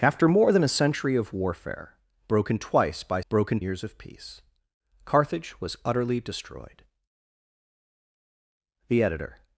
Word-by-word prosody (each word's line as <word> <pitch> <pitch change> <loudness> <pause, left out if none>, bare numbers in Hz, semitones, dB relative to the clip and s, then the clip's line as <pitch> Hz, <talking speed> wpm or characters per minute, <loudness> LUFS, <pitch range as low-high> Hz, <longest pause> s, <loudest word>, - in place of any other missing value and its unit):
After 155 +3 +5
more 200 +7 +6
than 195 -4 +5
a 140 -2 +2
century 145 -2 +1
of 115 -5 -1
warfare, 95 -4 -6 0.3
broken 110 +1 +1
twice - - 0
by 90 0 -3
broken 110 +1 +1
years 95 -1 -6
of 110 - -11
peace, - - -17 0.6
Carthage 150 +3 0
was - - -6
utterly 120 0 0
destroyed. - - -12 2.0
The 120 -1 +3
Editor. 90 -7 -4
120 Hz, 125 wpm, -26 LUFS, 100-145 Hz, 2.0 s, more